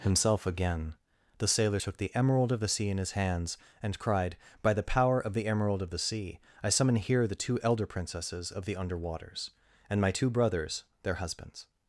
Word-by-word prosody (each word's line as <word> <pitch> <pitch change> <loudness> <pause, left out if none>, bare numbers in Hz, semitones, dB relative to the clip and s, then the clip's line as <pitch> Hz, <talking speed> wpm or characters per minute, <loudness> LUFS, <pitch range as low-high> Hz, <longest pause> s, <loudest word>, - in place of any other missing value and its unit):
Himself 100 +1 +4
again, 85 -3 -2 0.4
the - - -1
sailor 105 -3 +4
took 100 -1 -4
the 100 -1 -5
Emerald 130 0 +4
of 120 - -1
the 105 - 0
Sea 100 +2 +2
in 95 -1 -1
his 95 -1 -2
hands, 90 -4 -1 0.3
and 100 -4 -4
cried, 90 -6 0 0.3
"By 110 - +5
the 105 0 -1
power 130 0 +4
of 110 -4 -4
the 110 0 -1
Emerald 105 -2 +1
of 90 - -7
the 85 - -6
Sea, 105 -4 -2 0.2
I 105 - 0
summon 125 +3 +6
here 120 +3 +3
the 100 - -5
two 120 +3 -1
elder 115 -3 +2
princesses 85 -1 -6
of 100 -1 -8
the 100 -2 -4
under 90 -1 -4
waters, 85 -1 -7 0.4
and 100 0 +1
my 95 -1 +4
two 130 +8 +1
brothers, 110 -10 0 0.2
their - - -1
husbands!" - - -8
100 Hz, 205 wpm, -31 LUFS, 90-110 Hz, 0.4 s, summon